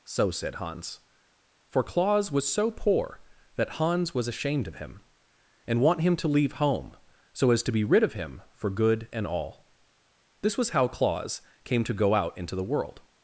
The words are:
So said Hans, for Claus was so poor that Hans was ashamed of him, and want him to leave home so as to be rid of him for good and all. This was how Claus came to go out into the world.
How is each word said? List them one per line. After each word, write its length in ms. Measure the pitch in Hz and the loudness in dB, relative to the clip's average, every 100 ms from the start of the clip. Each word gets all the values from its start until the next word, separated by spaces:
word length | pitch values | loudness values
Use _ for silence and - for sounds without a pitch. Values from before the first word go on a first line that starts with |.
So 280 | - - 101 | -6 0 0
said 240 | - 80 | 0 -6
Hans, 460 | 78 87 80 - - _ _ _ _ _ _ _ | -6 -8 -8 -12 -16 _ _ _ _ _ _ _
for 160 | 135 | -2
Claus 480 | 120 175 190 208 196 | 0 0 2 2 2
was 200 | 139 - | -2 -2
so 200 | - 220 | 0 -2
poor 500 | 220 208 170 82 - - - _ - | 0 2 2 0 -10 -20 -20 _ -4
that 160 | 110 | -4
Hans 420 | - 160 175 170 | 0 0 0 0
was 140 | 127 117 | -2 -4
ashamed 400 | - 143 147 107 | -4 -2 -2 -4
of 80 | - | -8
him, 260 | 67 - _ _ _ _ _ _ - | -12 -14 _ _ _ _ _ _ -2
and 140 | 117 | 2
want 200 | 143 170 | 2 2
him 140 | 170 170 | 0 0
to 120 | 156 | 2
leave 260 | 147 139 | 2 2
home 440 | - 147 104 67 - _ _ _ | 0 0 0 -6 -18 _ _ _
so 180 | - 127 | 0 4
as 100 | 117 | 4
to 80 | - | 2
be 120 | 110 | 0
rid 200 | 107 196 | 4 4
of 100 | 226 | 4
him 280 | - 78 82 - | -2 -10 -10 -20
for 180 | _ 101 | _ -4
good 380 | 98 110 113 113 | 2 4 4 -2
and 160 | 113 98 | -6 -2
all. 440 | 85 73 - _ _ _ _ _ _ _ _ | -4 -4 -12 _ _ _ _ _ _ _ _
This 160 | 208 - | -2 0
was 120 | 240 | 0
how 180 | 151 127 | 2 0
Claus 540 | - 117 85 - - - _ | 2 0 0 -6 -10 -14 _
came 200 | - 120 | -2 0
to 100 | 113 | 0
go 200 | 101 101 | 2 4
out 240 | 104 85 - | 4 0 -4
into 180 | 87 95 | -6 -4
the 80 | |
world. 380 | 98 139 90 - _ _ | -2 -2 -4 -10 _ _